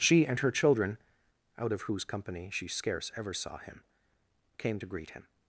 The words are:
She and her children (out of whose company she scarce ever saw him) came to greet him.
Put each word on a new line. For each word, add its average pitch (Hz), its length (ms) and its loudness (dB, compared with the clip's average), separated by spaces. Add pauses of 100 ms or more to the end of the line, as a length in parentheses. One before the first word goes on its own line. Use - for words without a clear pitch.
She 165 240 8
and 123 140 0
her 135 100 2
children 113 480 4 (640)
(out 117 120 0
of 101 120 -2
whose 101 220 -4
company 95 460 -6
she - 160 -4
scarce - 480 -4
ever 101 200 -6
saw - 240 -8
him) - 240 -14 (760)
came 107 220 -2
to 95 80 -8
greet 90 240 -8
him. - 180 -18 (200)